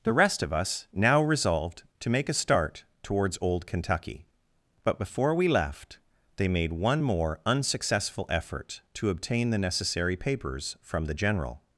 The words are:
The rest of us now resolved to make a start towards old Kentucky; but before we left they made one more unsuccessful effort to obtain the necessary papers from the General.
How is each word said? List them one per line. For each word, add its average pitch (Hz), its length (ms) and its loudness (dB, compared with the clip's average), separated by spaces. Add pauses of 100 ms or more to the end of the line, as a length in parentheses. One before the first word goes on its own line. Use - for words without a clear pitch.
The 113 100 2
rest 185 280 4
of 73 100 -2
us 80 400 -2
now 120 300 4
resolved 90 640 0 (160)
to - 100 -4
make 131 180 0
a 160 60 -4
start - 520 0 (180)
towards 98 360 0
old 90 280 0
Kentucky; 87 580 -2 (580)
but - 140 2
before 131 380 0
we 180 120 2
left 87 520 0 (380)
they 98 100 2
made 85 260 2
one 120 300 0
more 82 440 0
unsuccessful 120 840 0
effort - 520 -4 (120)
to - 160 -2
obtain 117 400 0
the 113 80 2
necessary 90 580 0
papers 78 680 -6
from 80 240 -4
the 78 80 -4
General. 76 500 -2 (140)